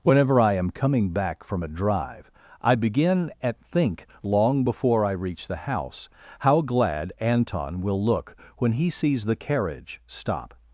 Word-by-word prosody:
Whenever 135 -2 +6
I 105 -3 +5
am 90 -2 -1
coming 135 -7 +1
back 95 -3 -3
from 100 -4 -5
a 85 - -5
drive, 95 +5 -3 0.3
I 120 - +4
begin 150 - +2
at 120 -3 -3
think, 125 - -1 0.2
long 110 +7 +3
before 120 -2 +2
I 100 - +1
reach 90 -4 -6
the - - -6
house, 65 - -6 0.3
how 140 +4 +5
glad 110 - 0
Anton 110 -8 -1
will 100 0 -1
look 115 +2 -1 0.2
when 120 -2 +2
he 165 +8 +1
sees 140 -8 0
the 115 0 +1
carriage 105 - -4
stop. - - -6
115 Hz, 160 wpm, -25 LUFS, 95-135 Hz, 0.3 s, Whenever